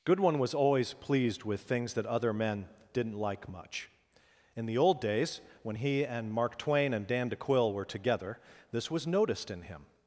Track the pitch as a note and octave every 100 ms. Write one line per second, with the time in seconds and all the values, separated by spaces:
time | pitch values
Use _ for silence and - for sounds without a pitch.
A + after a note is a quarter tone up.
0 | - F#3 F#3 D3+ B2 D3 C#3 C3+ A#2+ -
1 | - C#3 A#2+ G2+ G#2+ G2+ - B2 A#2+ -
2 | G#2+ A#2 A#2+ G#2+ A2 G#2 F2+ - - B2+
3 | A2+ G#2 G#2 G2 - F2+ - - - _
4 | _ _ _ _ _ - A2+ A#2 F3 D3
5 | A2+ G#2+ D#3+ - - - A2 G#2+ C#3 C#3
6 | C#3 A#2 A2 A2+ A#2+ - - D3 C#3+ A2+
7 | G2+ B2 B2 - - C3+ A2+ G2 F#2+ G2+
8 | A2+ A2 F#2 A2+ - - - A#2 - D#3+
9 | D3 F#3 A3 A2 - F2+ E2+ D#2+ C#2+ _